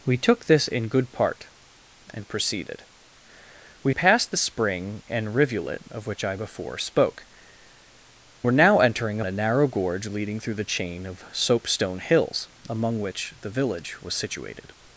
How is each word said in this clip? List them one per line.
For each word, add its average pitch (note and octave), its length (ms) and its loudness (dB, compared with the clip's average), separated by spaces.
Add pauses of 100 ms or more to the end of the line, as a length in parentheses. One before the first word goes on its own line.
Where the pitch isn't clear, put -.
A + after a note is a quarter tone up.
We B2+ 120 2
took - 280 4
this D#3 220 6
in A2+ 200 -2
good C3 240 0
part, - 340 0 (640)
and G#2+ 160 -12
proceeded. - 540 -6 (1000)
We C#3 120 2
passed F3+ 360 4
the - 80 -4
spring G2+ 720 -2
and A2 240 -2
rivulet A2 560 0
of A2 160 -10
which G#2+ 180 -6
I G2 120 -2
before F2 420 -8
spoke, - 480 0 (1160)
were A#2+ 80 4
now F3 260 6
entering A2+ 460 2
a F#2 60 -2
narrow A2+ 360 2
gorge G2 400 -2
leading G#2 320 -4
through A2 160 -6
the G#2 100 -4
chain F2+ 420 -6
of F2+ 160 -12 (100)
soapstone G2 680 0
hills - 500 0 (200)
among A2+ 320 -2
which - 400 -6
the G#2+ 80 -10
village G#2 540 -2
was - 100 -8
situated. - 600 -8 (240)